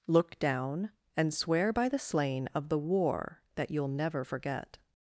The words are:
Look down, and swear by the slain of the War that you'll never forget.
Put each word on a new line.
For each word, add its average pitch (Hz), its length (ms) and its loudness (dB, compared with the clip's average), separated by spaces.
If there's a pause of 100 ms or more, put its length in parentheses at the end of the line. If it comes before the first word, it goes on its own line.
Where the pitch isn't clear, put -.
Look 165 320 4
down, 139 500 0 (260)
and 156 160 2
swear 165 400 2
by 240 160 2
the 269 120 0
slain 135 560 -2
of 151 140 -4
the 156 100 2
War 160 640 0 (100)
that - 160 -4
you'll 147 180 -2
never 143 380 -2
forget. - 560 -6 (240)